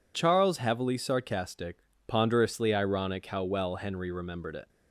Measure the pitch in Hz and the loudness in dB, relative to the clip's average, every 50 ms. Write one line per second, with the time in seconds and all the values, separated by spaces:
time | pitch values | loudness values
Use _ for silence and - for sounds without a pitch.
0 | _ _ _ - - 170 175 190 196 196 170 - 120 113 117 120 127 127 127 123 | _ _ _ 0 2 4 6 6 4 4 2 0 0 0 0 0 0 -2 -2 -2
1 | - - 135 127 120 - 113 95 92 - - - 90 85 98 _ _ _ _ _ | -2 -2 -2 -2 -2 -2 -4 -4 -4 -6 -8 -10 -10 -10 -10 _ _ _ _ _
2 | _ - - 110 110 113 117 120 113 104 - - 117 110 104 101 101 98 98 95 | _ 0 2 4 4 6 6 4 4 4 2 0 2 2 2 2 2 2 0 0
3 | 95 95 95 95 - - 101 98 95 92 98 98 95 90 90 87 101 101 95 92 | 0 -2 -4 -6 -6 -6 -4 -4 -2 0 0 -2 -2 -2 -4 -6 -6 -6 -6 -4
4 | 92 90 90 90 87 90 87 87 82 80 76 71 - _ _ _ _ _ | -6 -6 -6 -6 -6 -6 -8 -8 -8 -8 -10 -10 -14 _ _ _ _ _